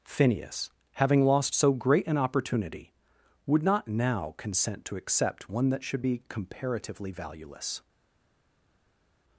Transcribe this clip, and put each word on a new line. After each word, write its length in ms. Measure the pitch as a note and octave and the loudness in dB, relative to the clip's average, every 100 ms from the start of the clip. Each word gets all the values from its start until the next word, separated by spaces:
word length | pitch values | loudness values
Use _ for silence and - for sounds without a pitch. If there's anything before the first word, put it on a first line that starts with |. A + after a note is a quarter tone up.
Phineas 640 | - - C3+ F2+ C2+ - - _ _ | -12 4 4 4 -4 -10 -12 _ _
having 320 | - C3+ C#3 | -2 4 6
lost 300 | C3+ C#3 C#3 | 6 4 2
so 180 | - C#3+ | 2 2
great 340 | C3 B2+ D3 - | 2 2 2 4
an 100 | D3+ | 0
opportunity, 720 | C3 C#3 - A#2+ F2 - - _ _ _ _ _ - | 2 0 0 -2 -2 -8 -14 _ _ _ _ _ 0
would 180 | D#3 | 2
not 240 | E3+ G3+ - | 2 0 0
now 460 | G#2+ B2 A2 D#2 - | 0 2 0 -4 -8
consent 480 | A2 F2+ - G2+ - | -6 -4 -4 -6 -8
to 100 | F#2+ | -10
accept 560 | - - A2+ - - | -4 -2 -2 -2 -8
one 200 | G#2 C3 | 0 0
that 140 | C3 | 0
should 200 | - C3 | -4 -4
be 220 | B2+ B2 _ | -2 -4 _
comparatively 840 | A2+ F#2 - C3 A2+ - G2+ G2 | -8 -8 -6 -4 -4 -6 -10 -10
valueless. 720 | F2+ E2 D#2 D2+ C#2+ - - _ _ _ _ _ _ _ _ _ _ _ _ _ _ _ | -8 -12 -12 -14 -12 -10 -10 _ _ _ _ _ _ _ _ _ _ _ _ _ _ _